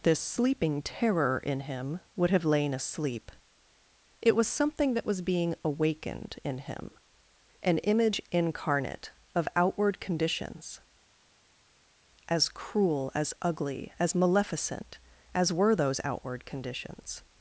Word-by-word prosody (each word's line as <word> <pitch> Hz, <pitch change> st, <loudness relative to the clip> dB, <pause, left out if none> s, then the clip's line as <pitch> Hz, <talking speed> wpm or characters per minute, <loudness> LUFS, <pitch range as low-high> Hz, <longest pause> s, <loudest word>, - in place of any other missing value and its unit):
This 160 Hz, -2 st, +5 dB
sleeping 170 Hz, -, +1 dB
terror 160 Hz, -, +1 dB
in 140 Hz, -1 st, -2 dB
him 135 Hz, +3 st, -6 dB, 0.2 s
would 175 Hz, -2 st, +2 dB
have 185 Hz, -3 st, +4 dB
lain 145 Hz, -2 st, +3 dB
asleep. 130 Hz, -2 st, -4 dB, 0.9 s
It 230 Hz, -, +5 dB
was 230 Hz, -1 st, +4 dB
something 290 Hz, -1 st, +1 dB
that 230 Hz, -, -1 dB
was 205 Hz, -3 st, -1 dB
being 175 Hz, -2 st, 0 dB
awakened 155 Hz, 0 st, -2 dB
in 135 Hz, -3 st, -4 dB
him, 140 Hz, -, -10 dB, 0.7 s
an 180 Hz, -3 st, +3 dB
image 215 Hz, 0 st, +3 dB
incarnate 155 Hz, -5 st, -1 dB, 0.2 s
of 170 Hz, -2 st, +1 dB
outward 190 Hz, +3 st, +3 dB
conditions, 165 Hz, -3 st, -3 dB, 1.5 s
as 165 Hz, -3 st, +5 dB
cruel, 155 Hz, -10 st, 0 dB
as 150 Hz, 0 st, 0 dB
ugly, 155 Hz, -6 st, -3 dB
as 175 Hz, 0 st, +2 dB
maleficent 180 Hz, -2 st, +1 dB, 0.3 s
as 180 Hz, 0 st, +3 dB
were 205 Hz, +6 st, +5 dB
those 135 Hz, -7 st, +1 dB
outward 125 Hz, -1 st, -6 dB
conditions. 130 Hz, -2 st, -8 dB
165 Hz, 120 wpm, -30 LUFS, 145-195 Hz, 1.5 s, This